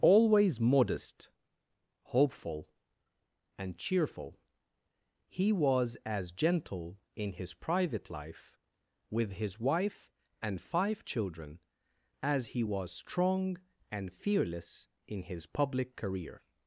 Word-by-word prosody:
Always 205 - +8
modest, 125 +3 +3 0.8
hopeful, 120 - +1 0.8
and 95 -3 -6
cheerful, 170 - -1 0.9
he 195 +4 +2
was 130 - +3
as 100 -5 -3
gentle 95 - 0 0.2
in 105 -2 -3
his 90 0 -6
private 170 - -1
life 80 -1 -10 0.5
with 110 -2 0
his 105 +1 -4
wife 165 - 0 0.3
and 100 -5 -3
five 195 +5 0
children, 80 -8 -4 0.6
as 135 -4 +1
he 120 0 0
was 100 -5 -2
strong 185 0 +1 0.3
and 95 -3 -5
fearless 90 - -1 0.2
in 100 -4 -5
his 90 -2 -8
public 130 -3 -1
career. 95 -5 -5
115 Hz, 105 wpm, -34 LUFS, -, 0.9 s, Always